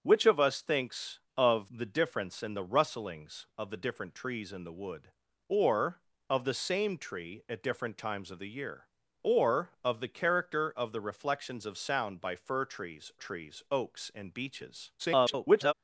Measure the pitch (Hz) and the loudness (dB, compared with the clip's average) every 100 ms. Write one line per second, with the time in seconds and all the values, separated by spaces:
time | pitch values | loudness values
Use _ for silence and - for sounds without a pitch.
0 | - 214 220 160 143 - - 143 123 - | 6 8 8 6 4 4 0 0 0 -8
1 | - - _ - 123 113 98 117 113 151 | -12 -14 _ 4 6 6 0 -8 -4 0
2 | 165 117 92 - 110 101 90 131 151 120 | 0 -2 -6 -6 -6 -6 0 2 2 -2
3 | 101 80 76 - - - 104 101 123 - | -8 -8 -12 -16 -16 -8 -8 -4 -6 -6
4 | 95 - 127 120 92 95 85 85 98 80 | -12 -8 -8 -6 -8 -10 -12 -10 -10 -10
5 | - _ _ _ _ 208 160 107 147 - | -16 _ _ _ _ 4 4 4 2 -2
6 | _ _ _ 135 123 120 - 185 208 175 | _ _ _ 0 0 -2 -2 0 0 -4
7 | - 95 85 107 - 113 131 120 120 101 | -8 -10 -10 -14 -10 -4 -4 -2 -6 -6
8 | 110 101 92 90 98 123 127 67 _ _ | -6 -6 -8 -12 -12 -10 -10 -12 _ _
9 | _ _ 196 233 127 131 180 _ 123 117 | _ _ 2 6 6 4 0 _ -2 -2
10 | 123 - 175 180 175 156 156 - 117 113 | -6 -2 2 2 0 -4 -4 -4 -4 -4
11 | 104 - 143 143 - 123 104 95 - 139 | -6 -4 -2 -2 -4 -8 -8 -8 -2 -2
12 | 110 90 95 90 - 131 131 - 90 78 | -2 -4 -6 -8 -4 -4 -4 -8 -10 -12
13 | - _ - 90 78 - _ 139 117 - | -18 _ -10 -10 -10 -16 _ -2 -2 -8
14 | - 107 98 120 135 - - - - _ | -12 -12 -12 -10 -10 -10 -14 -16 -18 _
15 | 170 139 123 131 139 208 - - | 4 6 6 2 4 6 6 2